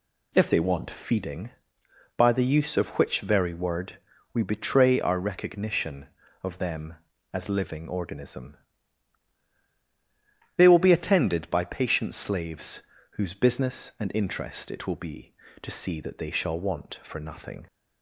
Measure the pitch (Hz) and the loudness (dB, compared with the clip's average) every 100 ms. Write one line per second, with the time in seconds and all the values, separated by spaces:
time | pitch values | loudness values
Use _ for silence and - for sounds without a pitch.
0 | _ _ _ - 180 92 90 90 - - | _ _ _ 2 4 2 2 -2 -4 -10
1 | - 110 87 73 110 _ _ _ _ _ | -2 -2 -2 -8 -10 _ _ _ _ _
2 | _ - 120 120 127 147 143 - 107 - | _ 2 4 4 2 2 2 0 0 0
3 | - - 98 104 90 85 90 85 95 - | 0 -2 0 0 0 -4 -4 -4 -6 -14
4 | _ _ _ 120 101 107 - 135 127 127 | _ _ _ -4 -2 -2 2 4 4 4
5 | 78 92 98 92 - 98 107 - 80 69 | 0 0 -2 -6 -10 -6 -6 -6 -6 -10
6 | 71 _ _ _ 95 - 90 80 78 80 | -16 _ _ _ -8 -4 -6 -4 -10 -14
7 | _ _ _ 95 95 101 95 78 82 90 | _ _ _ -8 -2 -2 -2 -8 -6 -6
8 | 85 71 71 - 64 73 _ _ _ _ | -6 -8 -8 -10 -12 -18 _ _ _ _
9 | _ _ _ _ _ _ _ _ _ _ | _ _ _ _ _ _ _ _ _ _
10 | _ _ _ _ _ - 180 175 185 175 | _ _ _ _ _ 6 8 10 6 4
11 | - 190 110 85 - 87 92 - 131 - | 4 2 4 0 0 -2 -2 -4 -2 -2
12 | 113 - - 95 85 78 - - _ _ | -2 -2 0 -2 -4 -2 -2 -2 _ _
13 | _ - 95 - 123 - 131 - - _ | _ -4 -4 2 4 4 0 0 0 _
14 | 101 110 98 - - - - - - 85 | -4 -2 -4 -6 -6 -4 -4 -6 -6 -6
15 | 82 73 - _ - - - - - 80 | -6 -10 -16 _ -20 -14 0 2 2 -2
16 | - - 78 - - 85 95 78 - - | -8 -8 -6 -4 -4 -2 -4 -4 -8 -16
17 | - - 78 - - 50 - _ _ _ | -10 -10 -10 -10 -12 -12 -16 _ _ _